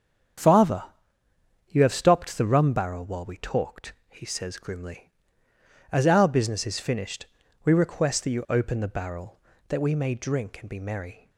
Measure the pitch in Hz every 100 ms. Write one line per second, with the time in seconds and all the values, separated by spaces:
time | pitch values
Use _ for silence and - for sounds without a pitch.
0 | _ _ _ - 151 196 190 92 - _
1 | _ _ _ _ _ _ _ 143 135 -
2 | 180 175 - - 107 135 151 110 92 90
3 | 90 92 87 90 - 123 80 - - -
4 | _ - - - 92 - - 90 87 82
5 | _ _ _ _ _ _ _ _ _ 143
6 | 147 185 190 131 113 107 113 - - 113
7 | 98 - - _ _ _ 151 165 165 -
8 | 151 - 139 120 - 120 117 117 101 98
9 | 92 87 90 _ _ _ _ 143 147 151
10 | 135 120 - 139 101 - 101 98 98 104
11 | 87 - _